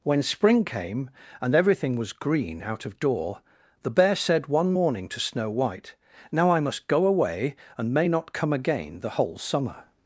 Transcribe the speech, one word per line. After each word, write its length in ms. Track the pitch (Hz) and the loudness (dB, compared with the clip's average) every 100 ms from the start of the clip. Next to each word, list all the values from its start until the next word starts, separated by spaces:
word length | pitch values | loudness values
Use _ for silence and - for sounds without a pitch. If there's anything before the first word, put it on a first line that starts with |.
When 200 | - 143 | 2 2
spring 420 | 139 - 208 240 | 0 2 4 4
came, 460 | 196 113 87 117 127 - - - | 2 -6 -6 -6 -8 -14 -20 -6
and 120 | 127 | 2
everything 420 | 147 185 190 135 | 4 4 2 0
was 160 | 120 113 | -2 -4
green 520 | - 143 156 92 82 | -6 -2 -2 -2 -6
out 240 | 101 110 110 | -8 -6 -8
of 120 | - | -2
door, 420 | 143 110 82 - _ _ _ _ | 0 0 -4 -8 _ _ _ _
the 80 | 123 | 0
bear 240 | 117 190 | 4 4
said 320 | 196 - 165 143 | 4 2 0 2
one 260 | 151 185 | 0 2
morning 380 | 185 175 107 92 | 2 0 -2 -6
to 100 | - | -8
Snow 320 | - 123 110 | -6 -4 -2
white: 460 | 110 127 92 - - _ - - | 0 -2 -4 -16 -20 _ -20 -4
"Now 200 | 156 180 | 2 4
I 100 | 170 | 4
must 260 | 143 - - | 0 -4 -2
go 180 | 147 | 2
away, 520 | 190 190 104 85 135 - - - | 2 2 0 0 -6 -6 -16 -6
and 160 | 117 | -2
may 160 | 139 170 | 2 2
not 260 | 165 - | 0 -2
come 200 | - 156 | -4 -2
again 480 | 143 131 135 76 78 | 0 -2 -2 -6 -8
the 160 | 113 - | -6 -2
whole 220 | 101 82 | -2 -4
summer." 480 | - 147 123 - - _ | -4 -2 -4 -8 -20 _